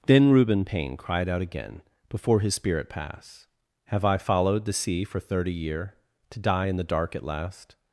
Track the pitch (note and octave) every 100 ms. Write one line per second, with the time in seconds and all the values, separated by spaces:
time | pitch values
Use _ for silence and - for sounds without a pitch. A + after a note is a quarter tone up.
0 | - C3+ C#3 C3 A2+ G2+ F#2+ F#2+ C#2 C2
1 | - F2 F2+ F2+ F2+ D#2 G#1 E2+ _ _
2 | _ G#2+ - A2 G#2 - G2+ D#2+ - -
3 | D2+ - - - _ _ _ _ _ G#2
4 | G2 F#2+ - F#2 F#2+ G#2 G#2 G2 - F2
5 | G2 F#2+ - F#2 F2+ F2 D#2 D#2 F#2 _
6 | _ _ _ A#2+ G#2 F#2 F#2+ F#2 E2+ D#2+
7 | E2 D#2 C#2 D2+ F2+ - - _ _